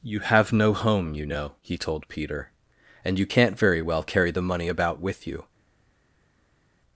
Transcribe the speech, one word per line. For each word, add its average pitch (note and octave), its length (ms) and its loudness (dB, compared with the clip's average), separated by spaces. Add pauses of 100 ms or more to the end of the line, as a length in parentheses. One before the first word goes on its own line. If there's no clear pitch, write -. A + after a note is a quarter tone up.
"You G#2+ 180 -6
have A2 300 4
no G#2+ 220 4
home, G2 400 0
you D2+ 140 -6
know," D2 340 -6
he F2 160 -8
told D#2 300 -6
Peter. - 420 -8 (560)
"And F#2 140 0
you G2 80 2
can't A#2 340 2
very F2 220 4
well D#2+ 240 -2
carry F2 260 2
the F2+ 140 -2
money F2 240 -2
about E2+ 320 -2
with F2+ 260 -6
you. - 200 -10 (1500)